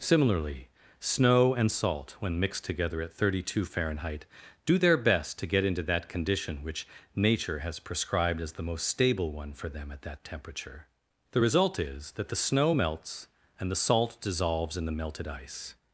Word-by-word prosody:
Similarly 85 - +2 0.3
snow 125 0 +5
and 115 -3 +2
salt, 75 -9 -2
when 85 -4 -3
mixed 100 +2 -1
together 80 -2 -2
at 80 0 -10
thirty 95 -2 0
two 105 -3 0
Fahrenheit, 80 -2 -5 0.4
do 170 +4 +5
their 175 -2 +7
best 100 - +2
to - - -7
get 95 0 +4
into 90 -2 0
that 85 +1 -1
condition 85 -4 -2
which 80 0 -6 0.3
Nature 105 -7 +2
has 85 +2 -7
prescribed 85 -1 0
as 80 -1 -7
the 85 +1 -6
most 80 -1 -2
stable 125 - +2
one 75 -1 -10
for 75 +3 -8
them 70 -2 -10
at 70 - -14
that - - -11
temperature; - - -11 0.4
the 125 - +2
result 175 +11 +4
is 70 +2 -6
that - - -7
the - - 0
snow 145 +5 +4
melts 80 - -2 0.3
and 95 0 -4
the 95 - +1
salt 115 0 +3
dissolves 85 -5 -1
in 85 -3 -4
the 80 -1 -4
melted 80 0 -6
ice. - - -10
85 Hz, 180 wpm, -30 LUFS, 80-115 Hz, 0.4 s, their